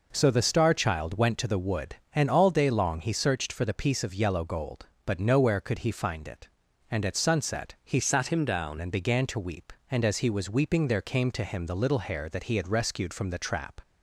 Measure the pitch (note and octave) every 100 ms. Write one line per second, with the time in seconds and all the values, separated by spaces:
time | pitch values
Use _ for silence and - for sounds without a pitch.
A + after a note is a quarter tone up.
0 | _ - C#3+ A#2+ - E3+ D#3+ D#3+ - E2
1 | D#2+ F#2+ A#2 A2 G#2 G2+ F#2 F2 C2+ -
2 | _ D3+ C#3 C#3+ F#3+ D3+ C#3+ A2 F2+ E2
3 | A2 G#2+ D3 C3 - - A2 - D3 C3
4 | G#2+ F#2+ G#2+ F2+ E2 F2 D2 - - _
5 | - F2 G#2 C#3 B2 G2+ - B2 A2+ -
6 | G2 D#2+ D2+ - - _ _ _ _ A2+
7 | G2 - - E3 - - - - - C3
8 | - C#3 B2 E3 C#3+ F2+ D#2 D2+ F2 F#2+
9 | F#2 A#2+ C3 - F2+ E2 - - _ B2+
10 | A2 - B2 G2+ F#2 A2+ D3+ E3 D3 G#2
11 | - B2+ B2+ - G2+ G2 E2+ F#2 C3 C#3
12 | F#2+ D#2+ D#2 F#2 - A2 F2+ A2 - -
13 | F2+ - F#2+ F2 - E2+ C#2 - _ _